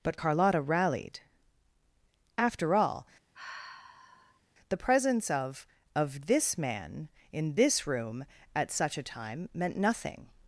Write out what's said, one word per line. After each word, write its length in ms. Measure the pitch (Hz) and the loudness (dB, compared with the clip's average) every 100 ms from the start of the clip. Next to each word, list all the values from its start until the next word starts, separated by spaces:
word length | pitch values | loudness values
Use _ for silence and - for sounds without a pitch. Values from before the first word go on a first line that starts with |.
But 140 | - | -4
Carlotta 460 | - 165 151 196 180 | -2 0 4 4 4
rallied. 600 | 139 165 180 120 - - _ _ _ _ _ _ _ _ _ _ _ - | 2 2 2 0 -6 -16 _ _ _ _ _ _ _ _ _ _ _ 0
After 380 | 233 - 160 | 0 2 2
all, 320 | 202 180 - - - _ - - - - - - - - - _ _ _ _ _ | 4 4 0 -10 -20 _ -16 -14 -14 -14 -18 -20 -20 -20 -20 _ _ _ _ _
the 80 | 185 | -2
presence 540 | - 262 262 240 - | 4 4 4 0 0
of 360 | 143 131 135 - _ _ | -2 -2 -8 -18 _ _
of 320 | 147 147 139 151 | 0 0 -2 2
this 320 | 285 - - | 2 2 -2
man 500 | 135 104 78 139 156 _ _ | -2 -4 -8 -10 -12 _ _
in 240 | - 156 | -4 -2
this 320 | 147 277 - 151 | 4 4 4 -2
room 400 | 127 113 117 139 - - 151 | -4 -4 -8 -12 -18 -6 -4
at 160 | - | -2
such 260 | - 151 - | 0 -2 -2
a 60 | |
time 460 | 135 120 110 123 180 | -8 -10 -8 -8 -8
meant 240 | 165 180 - | -4 -4 2
nothing. 520 | 202 233 - - - - | 0 0 -6 -10 -20 -20